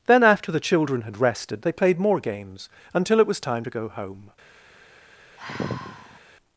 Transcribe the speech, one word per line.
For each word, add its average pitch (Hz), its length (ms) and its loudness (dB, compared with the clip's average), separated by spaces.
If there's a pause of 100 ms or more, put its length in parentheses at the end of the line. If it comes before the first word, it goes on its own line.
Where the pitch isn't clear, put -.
Then, 247 160 8
after 208 280 4
the 160 80 -2
children 139 440 0
had 104 160 -12
rested, 113 420 0
they 170 100 0
played 185 280 2
more 196 200 0
games, 101 500 -10 (220)
until 214 280 0
it 214 80 4
was 202 120 -4
time 117 240 -6
to 123 80 -10
go 113 180 -6
home. 101 420 -12 (2250)